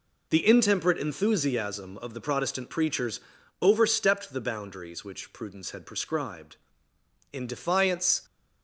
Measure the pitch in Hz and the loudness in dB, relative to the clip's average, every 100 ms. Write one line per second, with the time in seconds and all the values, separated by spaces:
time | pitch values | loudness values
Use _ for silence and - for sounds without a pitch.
0 | _ _ _ 160 - 240 208 196 160 170 | _ _ _ 4 6 6 6 4 2 2
1 | 151 139 214 202 139 120 104 101 95 101 | -2 0 0 2 2 0 -2 -6 -10 -10
2 | 120 110 143 139 135 - 120 - 156 - | -8 -6 -2 0 0 -4 -6 -2 -2 0
3 | 123 - - - _ _ 180 220 - - | -4 -6 -14 -20 _ _ 4 6 4 4
4 | 196 196 - 131 117 110 101 92 85 85 | 2 0 -4 -6 -4 -6 -8 -10 -10 -10
5 | 98 92 - - 107 98 92 98 85 107 | -12 -12 -14 -10 -10 -10 -12 -12 -10 -10
6 | - 156 127 85 78 - _ _ _ _ | -4 -4 -4 -10 -18 -20 _ _ _ _
7 | _ _ _ 139 123 120 - 190 190 180 | _ _ _ -8 -8 -6 0 2 2 0
8 | - - - _ _ _ | 0 -2 -4 _ _ _